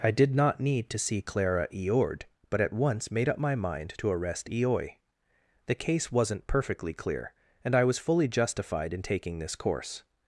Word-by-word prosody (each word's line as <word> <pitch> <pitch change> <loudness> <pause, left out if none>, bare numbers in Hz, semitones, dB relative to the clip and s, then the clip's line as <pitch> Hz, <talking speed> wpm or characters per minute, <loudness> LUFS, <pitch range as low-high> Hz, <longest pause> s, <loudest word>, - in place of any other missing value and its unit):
I 110 - +6
did 135 +5 +5
not 145 +2 +4
need 130 -4 0
to - - -4
see 110 -1 0
Clara 95 -3 0
Eord, 95 -1 +1 0.3
but - - 0
at - - +2
once 120 -2 0
made 115 +3 +2
up - - +1
my 145 -1 +1
mind 85 - -4
to - - 0
arrest 85 0 -2
Eoy. 120 +1 0 0.7
The - - +2
case 165 -5 -1
wasn't 110 -5 +1
perfectly 125 -11 -1
clear, - - -5 0.3
and 125 +1 +1
I 125 0 +7
was 125 0 +3
fully 165 -2 +3
justified 100 -8 -1
in 90 +1 -5
taking 90 -4 -3
this 80 - -5
course. - - -4
115 Hz, 185 wpm, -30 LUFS, 95-130 Hz, 0.7 s, I